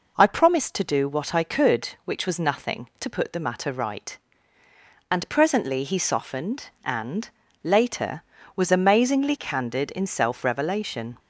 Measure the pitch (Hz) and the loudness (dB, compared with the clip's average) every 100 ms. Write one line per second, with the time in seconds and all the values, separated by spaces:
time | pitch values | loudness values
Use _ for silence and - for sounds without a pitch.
0 | _ - 202 - 339 339 - - - 143 | _ 4 4 6 4 4 -2 -6 0 0
1 | 139 147 143 170 165 - 285 117 - - | 0 -2 -2 -2 -2 2 4 4 -2 -12
2 | - 135 - 165 156 135 - - 120 _ | -8 -4 -4 0 -2 -2 -6 -8 -12 _
3 | 240 185 - - 143 123 151 127 113 104 | -8 -4 -4 -4 -6 -4 -6 -4 -4 -6
4 | - - _ _ _ _ _ _ - _ | -14 -18 _ _ _ _ _ _ -20 _
5 | _ 180 - - 311 233 135 131 135 180 | _ -2 0 2 4 4 0 -2 0 -2
6 | - 117 - 131 170 269 - _ 135 120 | 0 -2 -2 -6 -6 -8 -10 _ -6 -4
7 | 113 180 - _ _ _ 160 202 240 - | -4 -6 -8 _ _ _ 2 2 2 -4
8 | 98 160 _ - - - 185 185 185 214 | -6 -6 _ -20 -12 -4 2 4 6 4
9 | 247 277 277 294 - 139 120 131 143 - | 4 2 0 -2 -4 -4 -2 -4 -4 -4
10 | 190 - 117 123 127 120 156 208 208 - | -4 0 0 2 -2 0 -2 -4 -4 -8
11 | 113 120 | -8 -10